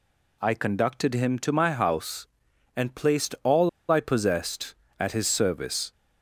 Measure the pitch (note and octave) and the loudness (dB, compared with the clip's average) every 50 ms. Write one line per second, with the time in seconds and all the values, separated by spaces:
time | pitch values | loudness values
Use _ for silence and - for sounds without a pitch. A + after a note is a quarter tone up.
0 | _ _ _ _ _ _ _ _ G2+ A2 A2+ - - A2+ G2+ F#2+ A2+ B2+ - _ | _ _ _ _ _ _ _ _ -2 -2 0 0 -2 -2 0 0 0 0 0 _
1 | - C#3 B2 B2 B2+ B2+ B2+ A#2+ - D#3 D3 D#3 E3 E3+ D3+ A#2 G#2 E2+ E2 D#2+ | -2 -2 0 0 0 0 -2 -2 -2 -2 0 0 0 0 0 0 0 2 2 0
2 | - - - - - _ _ _ _ _ _ _ _ _ _ B2 B2+ B2 - - | -4 -8 -10 -12 -14 _ _ _ _ _ _ _ _ _ _ -4 -4 -4 -4 0
3 | - D3 D3 D3 - - - - _ B2+ C#3+ D#3+ F3 F3 _ _ _ - D#3+ D#3 | 0 2 2 2 -2 -6 -8 -2 _ 2 4 4 4 2 _ _ _ 0 0 0
4 | D3+ - C3+ A2+ G2+ G2+ F2 E2+ E2+ - - - - - - _ _ _ _ _ | 2 0 0 2 2 2 2 2 -2 -6 -10 -10 -12 -14 -14 _ _ _ _ _
5 | G2 G2 - A2+ G2+ - - - A2 F#2 E2 C2+ C#2 B1+ - - - - _ _ | -4 -2 -2 -2 -2 -2 0 2 2 0 0 -2 -6 -6 -6 -6 -6 -8 _ _
6 | _ _ _ _ | _ _ _ _